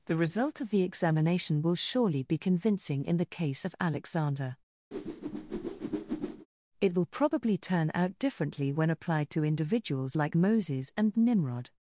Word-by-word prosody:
The 170 - 0
result 220 - +1
of 240 -6 -6
the 200 -3 +4
examination 170 -3 +2
will 170 +2 +2
surely 185 - +2
be 155 +4 -1
convincing 180 -4 +1
in 170 - +1
the 175 -2 -3
case 155 0 0
of 185 - -5
Alexander. 145 -5 -1 2.3
It 195 -3 +3
will 180 -1 +3
probably 275 - +1
turn 170 -3 0
out 180 +2 -1
differently 150 - -2
when 160 +2 +2
applied 160 -2 -1
to 160 -3 0
individuals 155 - -1
like 150 +1 0
Moses 170 -8 +2
and 215 0 +2
Nimrod. 175 - +2
170 Hz, 140 wpm, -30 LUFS, 150-195 Hz, 2.3 s, the